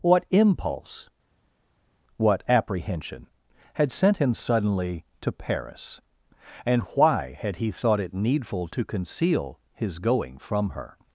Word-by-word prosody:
What 180 +1 +5
impulse, 200 -1 +2 1.1
what 105 -3 +3
apprehension, 100 -8 -1 0.5
had 145 -3 +1
sent 200 +7 +3
him 130 -6 +2
suddenly 100 -8 -1 0.2
to - - -1
Paris? - - -7 0.6
And 120 -1 +3
why - - +3
had - - -4
he 110 -1 -2
thought 105 +1 +1
it 90 -1 -6
needful 105 - -1
to 120 +6 -3
conceal 105 - -2
his 95 -6 -5
going 100 - -1
from 105 +2 -2
her? - - -11
110 Hz, 125 wpm, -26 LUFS, 95-130 Hz, 1.1 s, What